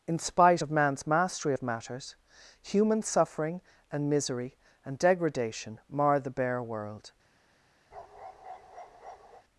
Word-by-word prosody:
In 165 0 -2
spite 175 0 +5
of 155 -1 -5
man's 145 -3 +1
mastery 160 -1 +1
of 130 -1 -3
matters, 120 +2 -7 0.5
human 215 +2 +2
suffering 165 -1 -1 0.3
and 145 -1 -3
misery 135 -3 -2 0.3
and 135 0 -9
degradation 135 - 0
mar 145 0 +3
the 135 0 -8
bare 125 -1 -3
world. 105 -2 -11
145 Hz, 105 wpm, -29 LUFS, 125-165 Hz, 0.5 s, spite